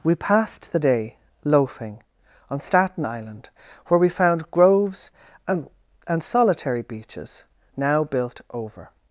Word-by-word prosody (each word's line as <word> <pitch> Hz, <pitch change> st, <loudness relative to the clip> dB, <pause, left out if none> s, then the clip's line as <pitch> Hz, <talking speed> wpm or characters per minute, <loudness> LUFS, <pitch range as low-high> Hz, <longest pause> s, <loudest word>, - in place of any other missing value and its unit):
We 165 Hz, +2 st, +3 dB
passed 210 Hz, +6 st, 0 dB
the 170 Hz, -, +1 dB
day" 120 Hz, -6 st, 0 dB, 0.3 s
loafing" 130 Hz, -7 st, 0 dB, 0.5 s
on 140 Hz, -, -4 dB
Staten 185 Hz, 0 st, +1 dB
Island, 110 Hz, -2 st, -9 dB, 0.4 s
where 175 Hz, +1 st, +5 dB
we 180 Hz, 0 st, +5 dB
found 170 Hz, -2 st, +1 dB
groves 190 Hz, +2 st, +4 dB, 0.3 s
and 175 Hz, -6 st, -3 dB, 0.4 s
and 165 Hz, -1 st, -1 dB
solitary 160 Hz, -, +1 dB
beaches 110 Hz, -2 st, -11 dB, 0.3 s
now 145 Hz, +2 st, +2 dB
built 125 Hz, -4 st, -4 dB
over. 110 Hz, -2 st, -11 dB
150 Hz, 125 wpm, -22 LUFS, 120-180 Hz, 0.5 s, where